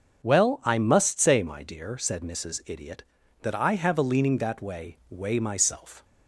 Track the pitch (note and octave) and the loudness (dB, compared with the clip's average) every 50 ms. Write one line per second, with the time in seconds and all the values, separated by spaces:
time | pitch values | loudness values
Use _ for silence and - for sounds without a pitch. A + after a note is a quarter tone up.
0 | _ _ _ _ - A2+ C3+ E3+ G#3 A#3+ C#4+ - - A#2 A#2 A2+ G#2+ G#2+ C#3+ G3+ | _ _ _ _ 2 4 6 6 6 4 2 0 0 0 2 2 4 4 4 4
1 | - - - - - D#3+ C#3 A2+ F2+ D#2 D2+ D2 C#2+ - F2 D#2 D#2+ G2 B2 B2+ | 4 0 -2 2 4 4 4 4 2 -2 -8 -12 -14 -14 -14 -12 -10 -10 -8 -6
2 | - - G2+ E2+ E2+ E2+ E2+ - - E2+ E2 - - - F2 D2+ D2 C#2+ E2 - | -6 -6 -6 -6 -8 -8 -8 -8 -8 -8 -10 -10 -8 -10 -10 -10 -10 -14 -14 -16
3 | - _ _ _ _ _ _ _ - A2+ G#2 G#2 B2 E3+ G#3+ F#3 D#3+ F3+ E3+ D#3 | -16 _ _ _ _ _ _ _ -6 -6 -2 0 0 0 0 2 0 0 2 2
4 | C#3 B2+ B2+ C3 C#3 C#3 C3+ A#2 A#2 A2 A2 - G2+ G2+ F2+ E2+ E2 E2+ - _ | 0 2 2 2 2 2 2 0 0 -4 -4 -6 -8 -10 -8 -10 -12 -14 -16 _
5 | _ _ F2+ F2+ F#2+ G2+ A#2 A#2 A2+ G#2+ G2+ F#2+ - - - - - - - - | _ _ -12 -8 -4 -2 -2 -2 -2 -2 0 0 0 0 0 -6 -18 -20 -20 -20
6 | _ _ _ _ _ | _ _ _ _ _